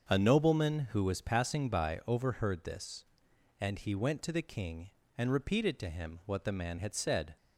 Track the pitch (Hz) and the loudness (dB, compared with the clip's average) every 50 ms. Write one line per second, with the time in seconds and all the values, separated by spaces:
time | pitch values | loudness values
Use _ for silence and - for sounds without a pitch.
0 | _ - 98 98 98 107 135 156 147 160 160 156 156 151 151 151 143 113 - 104 | _ 2 4 6 8 8 6 8 6 6 4 4 2 0 0 -2 -4 0 0 2
1 | 98 95 92 - - - 117 117 127 - - 151 139 123 107 87 80 78 80 - | 2 2 0 -2 -2 2 2 2 2 2 -2 -2 -2 0 2 2 2 0 -2 -4
2 | - - 120 120 127 131 110 - 117 101 92 82 - 82 82 - - - - - | -2 -2 -2 0 0 -2 -2 0 -2 -2 -2 -2 -6 -10 -10 -10 -10 -12 -14 -16
3 | - _ _ _ _ _ _ _ _ _ _ _ 101 98 101 - - 107 101 95 | -16 _ _ _ _ _ _ _ _ _ _ _ -4 -4 -4 -4 -4 -4 -2 0
4 | 110 139 156 139 - - 160 170 - - - 120 95 82 82 82 87 95 _ _ | 0 -2 -2 -4 -6 -4 -4 -4 -4 -4 -6 -6 -6 -6 -6 -10 -12 -14 _ _
5 | _ _ _ - 120 127 135 143 - - 196 220 220 190 131 - 104 87 78 90 | _ _ _ -2 0 2 0 0 0 0 0 0 0 -2 -2 -4 -8 -6 -6 -6
6 | 85 80 85 87 - - 98 95 - 110 98 95 87 85 85 87 98 107 - - | -6 -8 -8 -10 -6 -4 -4 -2 -2 -2 -2 -2 -4 -4 -4 -4 -6 -6 -4 -4
7 | - 160 131 92 76 78 80 _ _ _ _ | -2 0 0 0 -2 -4 -12 _ _ _ _